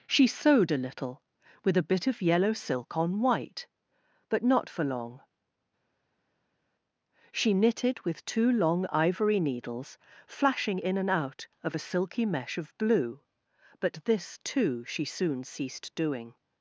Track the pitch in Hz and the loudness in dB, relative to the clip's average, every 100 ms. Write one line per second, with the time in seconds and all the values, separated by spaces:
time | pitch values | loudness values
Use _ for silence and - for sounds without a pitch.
0 | - - 254 - 302 277 180 143 127 - | 0 4 4 4 4 6 4 0 -4 -6
1 | 127 131 _ _ _ _ 190 180 170 190 | -8 -8 _ _ _ _ 2 2 2 0
2 | 269 240 170 170 202 220 - 127 - 160 | 0 0 2 4 2 0 -2 -4 -2 -2
3 | 170 202 254 185 - - - _ _ _ | -2 0 2 0 -2 -12 -18 _ _ _
4 | _ _ _ 220 240 262 - - 143 127 | _ _ _ 0 4 2 0 -4 -2 -2
5 | 117 127 _ _ _ _ _ _ _ _ | -8 -14 _ _ _ _ _ _ _ _
6 | _ _ _ _ _ _ _ _ _ _ | _ _ _ _ _ _ _ _ _ _
7 | _ _ _ - 226 190 226 - 247 254 | _ _ _ -2 2 4 4 2 -2 -2
8 | 175 160 - 226 240 240 165 175 185 156 | -6 -6 -6 0 2 4 2 0 0 2
9 | 160 180 214 208 156 123 123 120 143 - | 2 2 0 2 0 -2 -6 -8 -10 -18
10 | _ - - - 277 254 - 185 185 190 | _ -20 -20 0 0 0 -2 -2 -2 0
11 | 190 185 135 - - _ 165 156 - 180 | 0 0 -2 -8 -20 _ -6 -6 -2 -2
12 | 185 - 220 151 - - 156 _ 220 220 | -2 -2 -2 -2 -4 -8 -10 _ 2 2
13 | 120 127 _ _ _ _ _ _ 185 160 | 0 -6 _ _ _ _ _ _ -4 -4
14 | - 214 - - - 277 196 120 120 - | 0 0 -2 -14 -6 0 0 -2 -6 -6
15 | 147 - 180 131 127 - 131 - - - | -6 -2 -2 -2 -6 -8 -8 -8 -12 -4
16 | 160 131 117 _ _ _ | -2 -4 -8 _ _ _